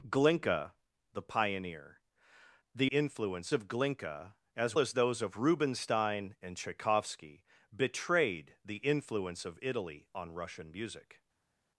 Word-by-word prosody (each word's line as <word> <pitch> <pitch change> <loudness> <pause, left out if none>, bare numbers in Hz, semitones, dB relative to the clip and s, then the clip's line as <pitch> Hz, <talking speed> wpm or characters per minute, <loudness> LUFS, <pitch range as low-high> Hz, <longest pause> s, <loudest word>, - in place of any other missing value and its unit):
Glinka, 150 +4 +4 0.4
the - - -6
Pioneer 95 -8 -2 0.7
The 135 +2 +3
influence 110 -11 0
of 105 - +2
Glinka, 120 - -3 0.2
as 115 -1 0
as - - +3
those 120 -2 +3
of 110 - -3
Rubinstein 115 - +2
and 90 -1 -11
Tchaikovsky, 105 -11 -1 0.3
betrayed 100 - +2
the 105 - -7
influence 105 -10 -1
of 85 - -9
Italy 90 - -4
on 85 -1 -9
Russian 85 -2 -10
music. 105 0 -10
105 Hz, 110 wpm, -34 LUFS, 90-130 Hz, 0.7 s, Glinka